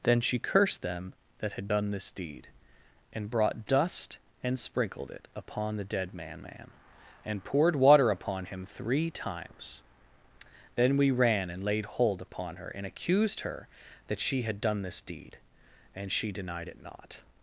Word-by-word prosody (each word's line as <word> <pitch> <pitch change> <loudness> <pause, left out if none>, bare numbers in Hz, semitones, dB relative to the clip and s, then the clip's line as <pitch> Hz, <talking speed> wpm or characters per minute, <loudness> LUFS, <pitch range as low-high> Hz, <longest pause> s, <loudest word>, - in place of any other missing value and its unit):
Then 120 0 +5
she 125 +1 +2
cursed 195 - +4
them 90 +1 -5 0.3
that - - -3
had 100 - -7
done 105 -1 +1
this 100 -1 -1
deed; 85 -6 -9 0.6
and 105 -1 -6
brought 110 -1 +1
dust 145 +6 +2 0.3
and 125 +1 0
sprinkled 120 - +1
it - - -14
upon 105 0 -5
the 100 -2 -4
dead 95 -1 -4
man 80 -3 -10
man, - - -15 0.5
and 105 -3 -4
poured 155 +8 +4
water 135 -2 +9
upon 95 -1 -2
him 95 0 -9
three 140 +11 -1
times. 85 - -6 0.9
Then 125 +3 +5
we 140 -1 +5
ran 115 -8 +3
and 95 +3 -7
laid 105 0 0
hold 105 -3 +1
upon 90 -1 -8
her, 90 - -11
and 100 0 -7
accused 195 - +1
her - - -7 0.4
that - - -3
she 130 -2 +3
had 110 -2 -4
done 105 -3 0
this 90 -2 -1
deed; - - -10 0.6
and 100 -1 -5
she 110 - +2
denied 85 -3 -6
it - - -15
not. - - -12
105 Hz, 170 wpm, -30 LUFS, 95-125 Hz, 0.9 s, water